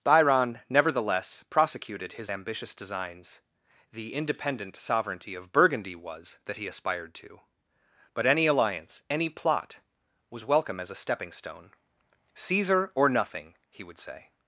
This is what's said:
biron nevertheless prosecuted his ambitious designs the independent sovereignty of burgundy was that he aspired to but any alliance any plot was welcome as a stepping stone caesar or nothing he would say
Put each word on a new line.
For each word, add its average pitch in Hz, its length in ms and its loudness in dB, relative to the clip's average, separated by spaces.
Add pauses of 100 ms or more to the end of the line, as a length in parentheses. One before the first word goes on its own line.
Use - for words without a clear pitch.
biron 135 640 6
nevertheless 127 840 2
prosecuted 104 600 0
his 107 180 -8
ambitious 95 440 -8
designs 92 680 -10 (500)
the 110 240 -10
independent 143 640 -4
sovereignty 104 580 -4
of 90 160 -12
burgundy 120 460 4
was 85 480 -14
that - 120 -6
he 101 120 -8
aspired 87 460 -6
to - 260 -18 (760)
but 117 100 0
any 156 220 4
alliance 107 640 0
any 160 180 -2
plot - 500 -2 (520)
was 113 140 -12
welcome 127 340 2
as 92 100 -6
a 98 60 -10
stepping 92 380 -6
stone 85 380 -14 (640)
caesar 190 600 0
or 139 140 6
nothing 92 460 0 (160)
he - 120 -16
would 87 160 -14
say - 320 -14 (160)